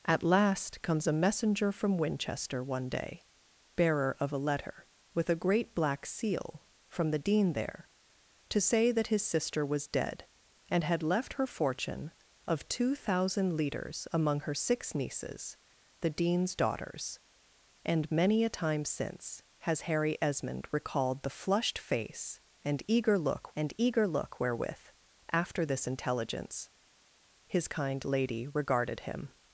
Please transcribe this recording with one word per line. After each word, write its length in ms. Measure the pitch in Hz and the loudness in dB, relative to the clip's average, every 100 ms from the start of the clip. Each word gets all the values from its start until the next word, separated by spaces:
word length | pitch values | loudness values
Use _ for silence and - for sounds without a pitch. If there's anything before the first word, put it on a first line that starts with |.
At 180 | - 165 | 2 2
last 580 | 165 190 208 190 - - | 6 6 6 2 -4 -6
comes 240 | - 156 | 0 2
a 80 | 156 | 2
messenger 580 | 156 180 - 214 202 202 | 4 2 2 2 2 2
from 260 | 196 202 185 | 0 0 2
Winchester 640 | 151 147 - - - 127 | 0 0 -4 -4 -4 -4
one 260 | 135 131 127 | -2 -4 -2
day, 340 | 127 - - - _ _ _ _ | -4 -4 -10 -18 _ _ _ _
bearer 400 | - 165 147 135 - | 2 4 4 2 0
of 140 | 143 | -2
a 40 | 143 | 0
letter, 500 | 147 143 - - - _ _ | 0 -2 -4 -14 -20 _ _
with 160 | 175 165 | -2 2
a 60 | |
great 400 | 165 180 214 233 | 2 2 2 0
black 300 | - 151 139 | 0 0 0
seal, 580 | - - 220 170 - - - - _ | -2 -2 0 -2 -4 -12 -20 -20 _
from 240 | - 160 | -2 0
the 80 | 151 | 2
Dean 340 | 202 214 190 | 4 4 4
there, 340 | 117 - - - _ _ _ _ _ _ | 2 -4 -8 -18 _ _ _ _ _ _
to 100 | 214 | 0
say 320 | - 220 233 | 2 4 4
that 160 | 233 220 | 2 2
his 160 | 208 | 0
sister 420 | - 160 - 156 | 2 0 0 -2
was 220 | 143 147 - | 0 -2 0
dead, 380 | 131 - - - - - - - | 0 -2 -6 -16 -20 -20 -20 0
and 140 | 175 | 0
had 200 | 160 165 | 2 0
left 300 | 160 196 262 | 2 0 0
her 140 | - 262 | -4 -4
fortune 640 | - 143 127 - 131 143 - - _ - | 0 0 0 -6 -6 -8 -14 -20 _ -4
of 200 | 160 - | -4 -2
two 280 | - 247 | -2 0
thousand 600 | 277 - 185 190 - 190 | 0 0 0 2 2 0
liters 520 | 160 147 - - - - | 2 -2 -2 -6 -8 -2
among 300 | 165 151 147 | 0 2 0
her 140 | - | -2
six 400 | 143 - 240 - | -2 0 0 0
nieces, 600 | 147 127 - - - - - - - - - | -4 -4 -4 -8 -8 -12 -12 -20 -20 -20 -2
the 80 | 165 | -2
Dean's 460 | 151 170 175 180 | 2 2 4 0
daughters; 640 | - 113 - - - - - _ _ _ _ _ _ | 0 0 0 -8 -8 -10 -10 _ _ _ _ _ _
and 260 | - 165 151 | 0 0 2
many 320 | 160 190 220 | 2 4 4
a 60 | 226 | 0
time 340 | - 160 151 | 0 -2 0
since 600 | 147 - - - - - - - | -2 -4 -4 -4 -8 -8 -16 -8
has 220 | - 156 | -2 -2
Harry 360 | - 156 151 - | 0 0 0 0
Esmond 460 | 151 139 123 127 - | 0 0 -4 -6 -2
recalled 500 | 151 - 143 127 135 | -4 -2 0 0 -2
the 80 | 139 | -4
flushed 480 | - - 202 - - | -6 0 2 2 -4
face 640 | - 123 110 - - - - _ | -2 -2 -2 -8 -8 -10 -16 _
and 160 | 147 143 - | -2 -2 2
eager 320 | 233 220 202 | 2 4 2
look 340 | 143 - - - | 2 -2 -6 -4
and 160 | 151 - | -4 0
eager 300 | 240 233 208 | 2 2 2
look 320 | 151 - - | 0 -2 -2
wherewith, 500 | 127 120 - - - - _ _ - | -2 0 -2 -6 -16 -20 _ _ -2
after 340 | 165 175 - 156 | -2 0 -2 0
this 200 | 131 - | 0 -2
intelligence, 840 | 131 135 123 117 - - - - _ - - - _ _ - _ | -4 -2 -2 -2 -6 -6 -10 -10 _ -20 -20 -20 _ _ -20 _
his 200 | 180 - | -2 -2
kind 360 | - 139 135 | -2 -2 -2
lady 440 | 143 135 131 113 131 | 0 0 0 -2 -2
regarded 540 | 147 143 123 117 117 | -2 2 2 2 -4
him. 280 | - - 139 - _ | -6 -8 -10 -14 _